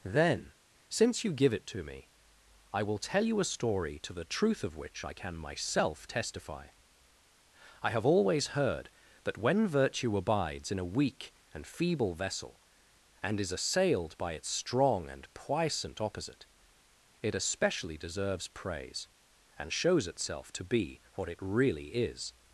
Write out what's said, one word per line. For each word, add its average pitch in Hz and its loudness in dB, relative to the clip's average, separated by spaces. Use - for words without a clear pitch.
"Then, 104 2
since 226 4
you 214 0
give 131 6
it - -4
to 92 -6
me, 67 -12
I 101 2
will 104 0
tell 196 2
you 226 2
a 180 2
story 90 -2
to - -12
the 85 -6
truth - 0
of 82 -6
which 76 -8
I 71 -6
can 87 -8
myself 78 -2
testify. 76 -6
I 110 0
have 107 0
always 170 4
heard 104 0
that - -2
when 175 4
virtue 135 2
abides 87 0
in 95 -2
a 90 -2
weak 120 0
and 76 -12
feeble 147 0
vessel, 92 -6
and 104 0
is 92 -2
assailed 107 0
by 87 -4
its 76 -8
strong 120 2
and 69 -14
puissant - -4
opposite, - -6
it 104 -2
especially 95 0
deserves 92 -4
praise, - -8
and 73 -6
shows 160 2
itself 78 -8
to - -8
be 90 0
what 92 -4
it 85 -8
really 95 2
is. 110 -4